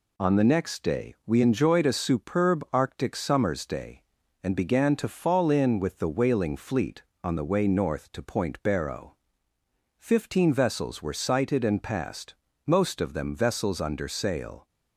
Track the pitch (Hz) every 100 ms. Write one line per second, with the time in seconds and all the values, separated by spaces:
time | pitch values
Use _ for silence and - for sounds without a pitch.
0 | _ _ 92 101 110 160 - - - 67
1 | 55 - - 117 120 107 156 170 147 120
2 | - 127 - 180 180 170 - 127 131 -
3 | 120 - - 143 98 69 - 71 58 60
4 | _ _ _ _ 92 95 90 123 143 147
5 | 113 - 170 180 165 147 131 107 92 _
6 | 85 78 123 113 82 69 - 131 73 -
7 | _ _ 87 82 73 104 101 92 90 76
8 | - - 73 110 82 - 104 98 73 60
9 | - _ _ _ _ _ _ _ _ _
10 | - 226 - 185 175 131 120 - 64 -
11 | 76 71 - 127 135 143 113 104 - 104
12 | 73 - - _ _ _ - 180 180 -
13 | 78 76 71 73 117 - 104 85 78 73
14 | 71 - 107 78 57 53 _ _ _